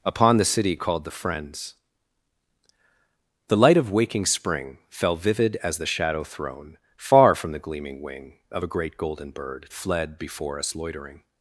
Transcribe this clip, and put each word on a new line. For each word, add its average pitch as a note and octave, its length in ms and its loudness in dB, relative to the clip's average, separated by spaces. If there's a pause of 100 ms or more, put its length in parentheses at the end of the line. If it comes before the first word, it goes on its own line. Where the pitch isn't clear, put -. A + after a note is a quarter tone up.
Upon A2+ 340 6
the G2+ 80 4
city G2+ 300 0
called E2 300 -4
the D#2+ 60 -10
Friends' D2+ 640 -8 (1700)
The G#2+ 80 4
light C#3+ 200 8
of B2 140 0
waking G#2+ 340 0
spring C2+ 540 -4 (100)
Fell F2 260 0
vivid G#2 460 0
as F2 160 -4
the E2 80 -6
shadow D#2 380 -2
thrown D2 540 -12 (200)
Far C3 380 8
from E2 160 -8
the D2+ 80 -8
gleaming D2 420 -10
wing C#2 380 -14 (120)
Of F2+ 140 -4
a F2 40 -4
great E2+ 300 -6
golden D2+ 340 -6
bird, C2+ 420 -12
fled D#2+ 460 -4
Before C#2+ 400 -8
us - 160 -8
loitering. D2 480 -10 (180)